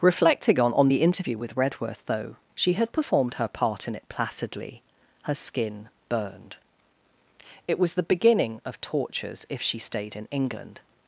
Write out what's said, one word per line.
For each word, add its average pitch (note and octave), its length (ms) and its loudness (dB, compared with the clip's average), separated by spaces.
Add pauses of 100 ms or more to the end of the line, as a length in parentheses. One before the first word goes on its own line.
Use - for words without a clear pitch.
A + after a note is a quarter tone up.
Reflecting E3+ 580 4
on A#2+ 140 4
on C#3 160 6
the C3+ 160 4
interview E3+ 340 2
with A#2 200 -6
Redworth, B2+ 500 -2
though A2+ 300 -4 (180)
she F3+ 200 2
had A3+ 180 -2
performed C#3 420 0
her A#2 140 -2
part A2 400 -2
in A2 80 -6
it - 100 -14
placidly, A2 720 -6 (420)
her D3 120 -2
skin A2 540 0 (200)
burned. G2 460 -4 (1120)
It E3+ 140 0
was F3 140 2
the F3 80 0
beginning F3 600 2
of - 160 -8
tortures - 680 -4
if - 120 -6
she - 160 -4
stayed G#2+ 380 -6
in G#2+ 120 -10
England. G#2+ 540 -4 (260)